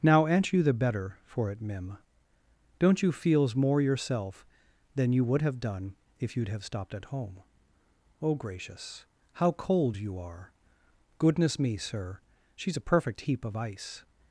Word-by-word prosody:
Now, 155 0 +9
an't 180 +4 +3
you 185 -2 +5
the 145 -3 +5
better 105 -6 -1
for 115 -5 -3
it, 100 +3 -11
mim? 100 -2 -8 0.8
Don't 190 +3 +6
you 185 - +5
feels 145 -4 +3
more 135 +2 +4
yourself 125 -7 -1 0.5
than 125 -3 +2
you 130 0 +5
would 130 +4 +2
have 145 -5 0
done 95 -5 -6 0.2
if 120 -3 -5
you'd 120 -4 -2
have 105 -1 -6
stopped 95 +1 -8
at 105 -1 -9
home? 110 -9 -8 0.8
Oh, 155 0 +1
gracious! 95 - -10 0.3
how 175 0 +3
cold 155 - +1
you 100 -2 -7
are! 90 +1 -13 0.7
Goodness 160 -1 +4
me, 125 -7 0
sir, 95 -2 -7 0.4
she's 190 -6 -4
a - - -4
perfect 130 - +1
heap 130 -1 -2
of 110 -1 -6
ice. 110 -4 -8
125 Hz, 165 wpm, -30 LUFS, 100-150 Hz, 0.8 s, Now